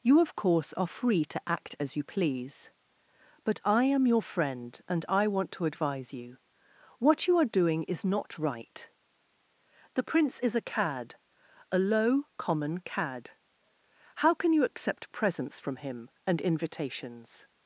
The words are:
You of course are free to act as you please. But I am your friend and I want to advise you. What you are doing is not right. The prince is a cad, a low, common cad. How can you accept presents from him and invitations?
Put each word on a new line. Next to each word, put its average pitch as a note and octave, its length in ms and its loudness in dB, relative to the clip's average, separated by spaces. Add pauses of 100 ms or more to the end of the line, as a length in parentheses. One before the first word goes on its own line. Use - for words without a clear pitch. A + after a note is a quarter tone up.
You C4+ 160 8
of E4+ 160 2
course E3+ 380 2
are F3+ 140 -2
free F#3+ 380 2
to - 200 -8
act - 340 -4
as C#3+ 160 -4
you D3 80 -2
please. C#3 680 -4 (720)
But - 200 -2
I G#3+ 200 4
am C4+ 240 4
your A#3 140 4
friend B2+ 680 -4
and E3+ 200 0
I G3+ 200 2
want F#3+ 260 -2
to F3 120 -4
advise C#3+ 480 -4
you. B2 240 -12 (600)
What D4 300 4
you F4 100 6
are D#4+ 80 6
doing E3 380 2
is F3+ 200 -4
not F#3+ 340 -2
right. C3+ 520 -6 (1040)
The B3+ 100 0
prince D4+ 360 0
is A#3 160 0
a A#3 60 2
cad, C#3 540 -4 (560)
a F#3+ 60 2
low, A3 460 2 (140)
common D#3 420 -2
cad. C3+ 520 -6 (840)
How D#4+ 180 4
can E4 200 2
you D4+ 100 4
accept - 480 -4
presents - 480 -2
from C3+ 180 -6
him B2+ 320 -10 (160)
and E3+ 160 0
invitations? C#3 1040 -4 (180)